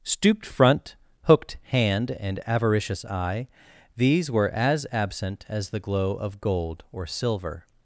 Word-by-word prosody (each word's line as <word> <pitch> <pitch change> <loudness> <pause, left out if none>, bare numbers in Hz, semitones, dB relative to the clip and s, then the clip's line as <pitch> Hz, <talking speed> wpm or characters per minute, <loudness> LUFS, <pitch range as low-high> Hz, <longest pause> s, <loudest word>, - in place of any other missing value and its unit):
Stooped 210 0 +2
front, 130 +2 +4 0.3
hooked 160 -2 +5
hand 115 -2 +2
and 95 -2 -5
avaricious 105 -5 0
eye 95 +6 -4 0.5
these 140 +6 +3
were 105 -3 +3
as 140 +6 +1
absent 100 -3 -4
as 105 -3 -5
the 110 - -5
glow 100 0 -2
of 100 -1 -8
gold 85 -5 -3
or 95 - -8
silver. 95 +3 -4
105 Hz, 140 wpm, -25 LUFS, 95-125 Hz, 0.5 s, hooked